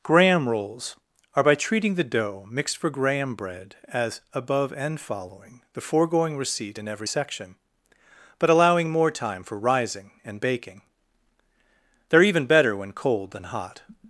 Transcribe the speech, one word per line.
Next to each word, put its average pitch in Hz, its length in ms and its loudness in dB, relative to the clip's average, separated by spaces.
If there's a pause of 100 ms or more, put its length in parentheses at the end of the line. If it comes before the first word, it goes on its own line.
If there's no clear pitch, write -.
Graham 170 460 6
Rolls 107 460 -4 (400)
Are 139 80 4
by 147 100 8
treating 208 400 0
the 175 100 -2
dough 104 460 -4
mixed 131 280 -6
for 170 120 -4
Graham 139 460 -2
bread 95 400 -12 (180)
as 117 280 -2 (120)
above 139 420 -2
and 147 240 -6
following 98 640 -12 (140)
the 113 60 -8
foregoing 165 560 0
receipt 110 420 -8
in 107 100 -10
every 107 220 -8
section, 104 500 -8 (840)
but 165 120 2
allowing 170 400 4
more 160 200 2
time 101 320 -6
for 104 160 -12
rising 107 520 -2 (120)
and 104 200 -10
baking. 123 400 -6 (1300)
They 165 80 6
are 175 60 8
even 170 220 2
better 131 300 4
when 98 160 -10
cold 98 400 -2
than 98 120 -14
hot. 95 400 -10 (260)